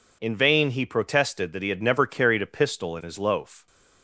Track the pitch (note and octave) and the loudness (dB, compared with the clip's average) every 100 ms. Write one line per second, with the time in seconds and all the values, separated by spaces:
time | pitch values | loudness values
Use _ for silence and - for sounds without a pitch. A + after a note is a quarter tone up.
0 | _ _ A2+ G#2 C3+ D#3 D3 B2+ B2 A#2 | _ _ -6 2 4 4 2 -2 -2 -2
1 | G#2+ C#3+ C#3 - F2+ F#2 G2 F#2 A2+ C3 | 2 0 0 -4 -6 -4 -4 0 0 2
2 | C3 - B2 A2 G2 - D3 - F2+ E2 | 0 2 2 2 -2 0 0 0 -8 -8
3 | E2+ E2 G#2 F2+ D2 - _ _ _ _ | -10 -4 -2 -2 -4 -20 _ _ _ _